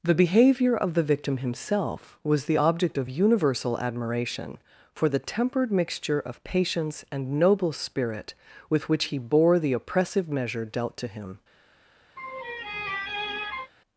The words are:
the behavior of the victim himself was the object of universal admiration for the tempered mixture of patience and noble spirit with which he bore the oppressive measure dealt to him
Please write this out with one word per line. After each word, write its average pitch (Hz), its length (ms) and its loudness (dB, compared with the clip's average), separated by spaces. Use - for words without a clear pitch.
the 170 200 4
behavior 247 520 6
of 170 200 -2
the 165 80 4
victim 143 340 0
himself 127 840 -4
was 151 220 2
the 156 120 2
object 165 420 2
of 131 140 -2
universal 147 720 2
admiration 117 800 -4
for 156 160 0
the 135 80 0
tempered 247 540 -2
mixture 170 480 0
of - 240 -10
patience 170 680 -2
and 139 280 -4
noble 185 340 4
spirit - 640 -6
with 151 200 0
which 156 160 2
he 147 120 -6
bore 151 400 4
the 151 160 2
oppressive 180 560 -2
measure 123 360 -4
dealt 117 320 -4
to 123 100 -6
him 101 320 -12